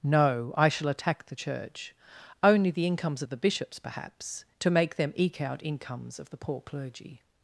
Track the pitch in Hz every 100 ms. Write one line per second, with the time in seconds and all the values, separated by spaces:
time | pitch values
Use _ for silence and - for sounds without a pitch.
0 | 143 151 143 123 120 - 151 - 151 139
1 | - 160 - 135 - 123 - - - _
2 | - - - - 202 208 190 170 175 170
3 | 165 139 135 127 202 - - - 113 -
4 | - _ - - - _ 180 170 170 -
5 | 147 - 180 - 139 131 156 147 - 123
6 | 120 - 143 - - 131 - 143 131 120
7 | - 131 _ _